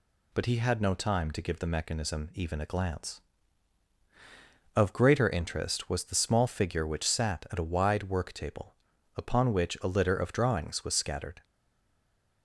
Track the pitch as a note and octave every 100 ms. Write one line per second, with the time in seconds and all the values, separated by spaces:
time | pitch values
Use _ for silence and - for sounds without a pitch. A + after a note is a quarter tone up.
0 | _ _ _ - A#2 A#2 A#2+ A2+ G2+ F2+
1 | A2 F#2+ D#2+ D#2 E2+ E2+ E2+ D#2+ - D#2+
2 | D2+ D#2 D2+ - E2+ D2+ D2+ F2+ F#2 D2+
3 | - - _ _ _ _ _ _ _ _
4 | _ - - - - _ _ - G2+ -
5 | B2+ D3 A2+ F2 E2 - F2 - - F2
6 | - - - A2+ B2 - F#2 E2 D#2 D2+
7 | - - A2+ E2 - F2 E2 F2 G2 G#2
8 | F#2+ F#2 - - D2 - - _ _ _
9 | _ - - A#2+ B2+ G2 F2 - F#2+ G2
10 | F2+ F#2+ F2+ - B2 G2 D#2 - - -
11 | - C#2+ - - _ _ _ _ _ _
12 | _ _ _ _